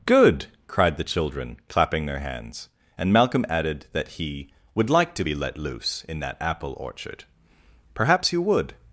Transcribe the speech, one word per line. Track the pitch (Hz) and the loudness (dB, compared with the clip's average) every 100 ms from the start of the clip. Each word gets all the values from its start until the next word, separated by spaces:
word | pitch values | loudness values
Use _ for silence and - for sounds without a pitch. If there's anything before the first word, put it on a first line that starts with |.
good!" | - 262 170 76 - _ - | 6 8 8 4 -10 _ -6
cried | - 87 73 | 2 2 2
the | |
children, | 80 87 76 67 62 - _ | -4 -2 -2 -4 -10 -14 _
clapping | - 80 80 73 | 2 2 2 -2
their | 69 | -6
hands; | 69 62 57 - - _ _ - | -6 -10 -12 -16 -18 _ _ -4
and | 90 | 2
Malcolm | 107 123 127 - | 4 4 2 0
added | 82 78 73 - | -2 -2 -4 -6
that | 80 - | -6 -6
he | - 78 71 69 _ _ | -6 -8 -8 -12 _ _
"would | - 113 | -2 2
like | 165 170 | 2 2
to | - | -2
be | 76 | -2
let | 73 67 76 | -2 -4 -6
loose | 71 58 - - - | -8 -6 -8 -8 -10
in | 78 | -8
that | 69 - | -8 -6
apple | 82 78 71 64 | -6 -6 -8 -8
orchard." | 65 - - - - _ _ _ _ _ _ | -12 -12 -14 -16 -20 _ _ _ _ _ _
"Perhaps | - 120 175 - | -2 2 2 2
you | 175 | 0
would | 185 165 69 - - | 2 0 0 -10 -20